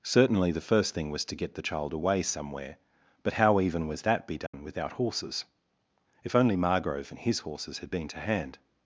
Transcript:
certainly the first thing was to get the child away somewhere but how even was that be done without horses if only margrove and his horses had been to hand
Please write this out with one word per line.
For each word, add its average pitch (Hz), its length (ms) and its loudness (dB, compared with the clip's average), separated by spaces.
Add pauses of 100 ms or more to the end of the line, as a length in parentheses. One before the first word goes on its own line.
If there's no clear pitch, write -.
certainly 107 480 6
the 80 100 -2
first 107 320 2
thing 76 180 -4
was 76 140 -4
to - 100 -8
get 82 200 -6
the 90 60 -6
child 76 320 -4
away 90 280 2
somewhere 71 560 -6 (460)
but 101 100 0
how 107 260 6
even 85 280 2
was 78 140 -6
that 110 260 0
be 80 100 -6
done 73 260 -10
without 78 300 -6
horses - 520 -6 (800)
if - 120 -6
only 123 200 6
margrove 87 560 0
and - 80 -14
his 113 200 0
horses 73 400 -10
had 71 100 -12
been 85 200 -4
to - 100 -10
hand 82 380 -4 (280)